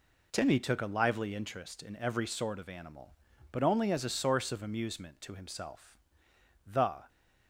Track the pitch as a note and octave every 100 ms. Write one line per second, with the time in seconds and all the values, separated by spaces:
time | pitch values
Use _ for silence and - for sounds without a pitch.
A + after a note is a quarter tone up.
0 | _ _ _ - A#2+ C3+ - A#2+ G#2+ G#2
1 | A#2 A2 G#2+ G2+ G#2+ F#2+ E2+ - G#2+ G#2
2 | A#2 A#2 A2 - A2+ G2 F#2 F2+ E2 C#2+
3 | B1 - _ _ - B2 C#3+ A3 A3 D#3
4 | B2 - C3+ C3 - A2+ G#2+ A2 A2+ -
5 | E2+ D2+ - F#2+ F#2 - E2 - - _
6 | _ _ _ _ _ _ - B2 A#2 C#2+
7 | - _ _ _